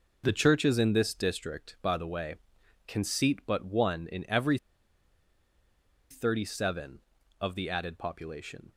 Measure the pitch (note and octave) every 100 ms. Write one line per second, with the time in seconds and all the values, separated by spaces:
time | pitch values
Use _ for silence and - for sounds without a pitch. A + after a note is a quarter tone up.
0 | _ _ - - D3 D3+ D3 A#2 A2+ G#2+
1 | G#2+ - F#2+ - E2 D#2 - - F#2+ F2
2 | E2+ F2 D#2 D#2+ _ _ _ _ - A2
3 | G2 - C3+ C#3+ - G2+ F#2 G#2+ G#2+ E2
4 | E2 F#2 - A#2 C3+ C3+ _ _ _ _
5 | _ _ _ _ _ _ _ _ _ _
6 | _ - A#2 A2+ G2+ - G2+ E2+ C#2+ B1+
7 | _ _ _ _ G2 F#2 E2+ F2+ E2+ E2
8 | F2+ E2 D#2+ D2+ - - -